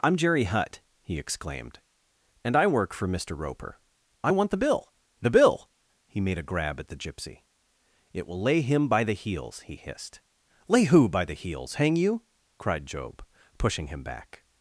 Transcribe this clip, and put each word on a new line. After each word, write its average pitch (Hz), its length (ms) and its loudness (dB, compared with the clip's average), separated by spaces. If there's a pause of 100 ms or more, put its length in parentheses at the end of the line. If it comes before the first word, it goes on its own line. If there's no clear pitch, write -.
"I'm 160 120 4
Jerry 160 300 2
Hutt," 98 360 -2 (180)
he 80 200 -6
exclaimed, 65 600 -10 (640)
"and 120 120 -2
I 160 120 4
work 120 260 0
for - 120 -4
Mister 90 300 -4
Roper. - 460 -10 (420)
I 151 80 2
want 196 220 2
the 196 120 -2
bill - 300 -2 (280)
the 117 100 2
bill!" - 400 6 (360)
He - 140 -6
made 95 160 0
a 76 120 -8
grab 76 300 -2
at - 100 -12
the 73 120 -12
gypsy. - 440 -14 (680)
"It 92 140 -8
will 90 140 -8
lay 147 200 2
him 143 280 2
by 110 140 4
the 110 140 -2
heels," 76 440 -8
he - 140 -14
hissed. - 460 -16 (460)
"Lay 233 160 6
who 143 260 8
by 90 160 0
the 76 80 -8
heels, 73 420 -8
hang 151 200 2
you?" 202 260 0 (380)
cried 80 260 -2
Job, 65 400 -12 (320)
pushing 92 300 -2
him 69 160 -10
back. - 400 -14 (180)